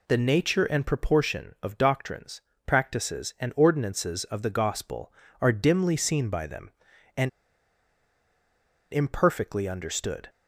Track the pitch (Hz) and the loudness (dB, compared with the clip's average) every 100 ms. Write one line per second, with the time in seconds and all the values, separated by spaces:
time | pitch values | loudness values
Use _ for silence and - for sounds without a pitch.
0 | - 123 123 156 - - - 147 139 139 | 0 0 4 2 2 0 2 0 0 -2
1 | - 151 - - - - 101 104 135 135 | 2 2 2 -6 -10 -8 -10 0 0 0
2 | - 76 - - _ _ - 135 - 120 | -6 -12 -12 -18 _ _ 0 2 2 -6
3 | - 71 - - 123 135 160 156 107 95 | -4 -6 -10 -8 -6 6 6 6 -4 -4
4 | - 85 - 110 110 98 107 - - 58 | -6 -6 -6 -4 -2 0 -2 -2 -10 -12
5 | - _ - _ 131 107 143 180 180 127 | -12 _ -20 _ 0 4 4 4 2 0
6 | - 151 117 90 78 - - _ _ _ | 0 0 -2 -4 -6 -10 -14 _ _ _
7 | _ - 131 _ _ _ _ _ _ _ | _ -4 -4 _ _ _ _ _ _ _
8 | _ _ _ _ _ _ _ _ _ 143 | _ _ _ _ _ _ _ _ _ -2
9 | 143 - 180 - 104 104 98 92 82 - | 0 2 2 2 -4 -4 -4 -6 -6 -6
10 | - - - _ | -6 -8 -12 _